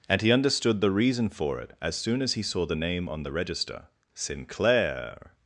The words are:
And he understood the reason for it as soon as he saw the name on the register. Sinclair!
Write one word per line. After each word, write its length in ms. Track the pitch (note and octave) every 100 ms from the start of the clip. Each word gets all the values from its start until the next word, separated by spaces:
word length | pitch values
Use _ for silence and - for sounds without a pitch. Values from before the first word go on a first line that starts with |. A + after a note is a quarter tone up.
| -
And 120 | G2
he 100 | G#2+
understood 500 | B2+ C3+ - A#2 G#2+
the 100 | G2+
reason 380 | G2 B2 B2 A2
for 300 | - D2 B1
it 120 | A#1+ -
as 140 | F2
soon 260 | - A2 B2+
as 120 | C3
he 80 | A2+
saw 240 | G2+ F#2+
the 100 | E2
name 360 | D#2+ E2+ F2+ F2+
on 160 | D#2
the 80 | C#2+
register. 560 | D2+ F2+ E2+ - G#1 - _ _
Sinclair! 1160 | - - C#2+ - - G#2 B2 E2+ C2 A#1 G1+ - _